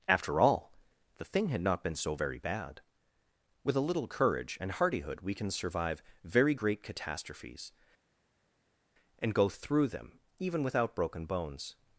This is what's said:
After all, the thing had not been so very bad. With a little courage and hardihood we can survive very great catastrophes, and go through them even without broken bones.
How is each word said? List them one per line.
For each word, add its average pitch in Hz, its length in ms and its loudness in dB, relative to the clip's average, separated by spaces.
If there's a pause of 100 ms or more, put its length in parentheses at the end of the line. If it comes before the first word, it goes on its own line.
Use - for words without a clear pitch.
After 80 340 4
all, 123 320 6 (440)
the - 80 -8
thing 190 240 2
had 110 120 0
not 92 220 2
been 82 120 -2
so 78 200 -2
very 71 240 -2
bad. 87 440 -6 (800)
With 135 120 0
a 135 60 2
little 151 260 -2
courage 76 520 0
and 95 120 -4
hardihood 101 500 -2
we 98 140 -4
can 101 160 -4
survive 85 520 -4 (200)
very 127 320 4
great 107 300 -2
catastrophes, - 920 -10 (1500)
and 110 160 -2
go 101 140 6
through 147 400 0
them 60 300 -10 (200)
even 170 240 -2
without 123 320 0
broken 82 300 -2
bones. 80 500 -6 (240)